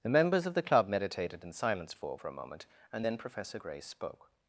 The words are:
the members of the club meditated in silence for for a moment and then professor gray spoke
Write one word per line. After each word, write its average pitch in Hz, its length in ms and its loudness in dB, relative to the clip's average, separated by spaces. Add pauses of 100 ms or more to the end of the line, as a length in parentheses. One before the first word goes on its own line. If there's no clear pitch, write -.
the 113 60 -2
members 170 380 6
of 175 80 -4
the 170 80 2
club 113 240 6
meditated 95 560 -2
in 87 100 -10
silence 95 400 -2
for 67 240 -6
for 76 140 -8
a 67 100 -10
moment 65 260 -12 (260)
and 113 140 -4
then 113 140 0
professor 113 400 -8
gray 78 260 -8
spoke - 480 -12 (200)